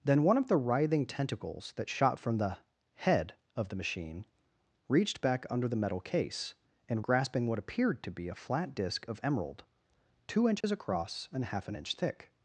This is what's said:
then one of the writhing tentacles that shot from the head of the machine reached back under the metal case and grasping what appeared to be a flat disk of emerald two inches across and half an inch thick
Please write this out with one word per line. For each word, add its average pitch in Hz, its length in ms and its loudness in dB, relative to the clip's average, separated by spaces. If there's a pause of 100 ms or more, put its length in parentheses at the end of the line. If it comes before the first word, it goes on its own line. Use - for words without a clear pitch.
then 143 200 4
one 202 140 6
of 269 100 0
the 196 100 4
writhing 143 480 2
tentacles - 680 -6
that 113 140 -6
shot - 280 4
from 117 200 0
the 101 200 0 (380)
head 110 380 2 (220)
of 110 140 -2
the 101 60 -6
machine 87 500 -6 (640)
reached 185 340 2
back 127 280 2
under 123 180 0
the 117 140 0
metal 92 180 0
case - 560 -4 (340)
and 110 160 0
grasping 127 440 2
what 113 140 0
appeared 226 420 -2
to - 80 -8
be 87 180 -6
a 87 60 -6
flat 139 400 -4
disk 95 340 -4
of 110 140 -6
emerald 98 420 -2 (600)
two 233 220 2
inches 208 240 0
across 92 600 -4
and 127 140 -2
half 101 220 -4
an 82 80 -6
inch - 180 -6
thick - 380 -4 (140)